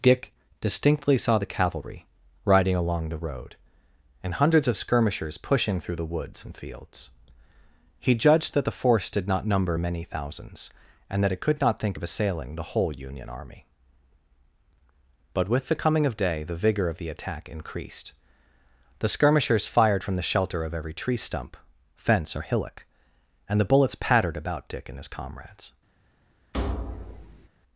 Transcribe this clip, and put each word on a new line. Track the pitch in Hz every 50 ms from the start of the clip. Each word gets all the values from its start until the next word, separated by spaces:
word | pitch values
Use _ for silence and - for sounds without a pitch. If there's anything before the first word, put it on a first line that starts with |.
Dick | - - 127 - - - _ _ _ _ _ _
distinctly | - 104 - - - 143 151 147 - - 139
saw | 120 - - 113
the | 107 101
cavalry, | - - - 92 90 - 78 - 64 - - - _ _ _ _ _ _ _ _
riding | 98 95 95 92 95 92
along | 87 87 85 85 85 80 80
the | 80
road, | 78 82 78 67 62 62 - - _ _ _ _ _ _ _ _ _ _ _ _ _ -
and | 90 85
hundreds | - 139 165 160 156 135
of | 127 104
skirmishers | - - - 123 120 113 104 - - - 78 -
pushing | - - - 139 127 - - 95 87
through | - - 87
the | 80 82
woods | 80 82 80 69 - 95 - -
and | - -
fields. | - - 69 64 - - _ - - - - - - - - - - - _ _ - - - _ _ _ _ _ _
He | - 127 123
judged | 113 - 147 151 160 - - -
that | 147 127
the | 117
force | - - - 127 117 104 - -
did | - 104 90 98
not | 95 90 -
number | 107 101 95 95 87 82
many | 85 85 87 87 85 85
thousands | _ - 80 71 73 76 - 53 - - - - - - _ - _ _ _ _ _
and | 98 98 101
that | 98
it | 113 -
could | - - 147 -
not | 143 120 110 -
think | - 104 92
of | - 87
assailing | - - - 107 101 90 82 65 60 78
the | 80 82 -
whole | - 113 98 82
Union | 73 69 65 67 69 67 57 55
army. | 62 65 73 - - - - _ _ _ _ _ _ _ _ _ _ _ _ _ _ _ _ _ _ _ _ _ _ _ _ _ _ _ _ _ _ _ _ _ _
But | 92 90
with | 95 113 131 - -
the | 160
coming | - - 156 156 160 151
of | 139 110
day | - 101 90 82 78 76
the | 87 85
vigor | 82 104 110 104 101 92 85
of | 80
the | - 85 80
attack | 76 - - 95 82 78 -
increased. | - - 78 - - - 87 73 - - - - - _ _ _ _ _ _ _ _ _ _ _ _ _ _ _ _ _ _
The | -
skirmishers | 110 - - - 147 151 151 143 - 120 104 -
fired | - - 123 113 110 101 95 -
from | - 95
the | 90
shelter | 85 - - 98 95 - - 82 80
of | 80 80
every | 82 78 80 78
tree | - - - 123
stump, | 110 - - - 71 60 - - - - _ _ _ _ _ _
fence | _ - - 113 95 76 - -
or | 78
hillock | - - 127 110 69 - _ - - _ _ _ _ _ _ _ _ _ _ _ _
and | - 104 104
the | 101
bullets | - 135 139 139 123 -
pattered | _ - - 127 117 104 85 78
about | 78 78 90 85 71 -
Dick | _ - 65 - -
and | 62
his | - 69
comrades. | - - - - 67 - 65 - - - - - - _ _ _ _ _ _ _ _ _ _ _ _ _ _ _ _ - - - - - - - - - - - - - - - - - - - _ _ _ _ _ _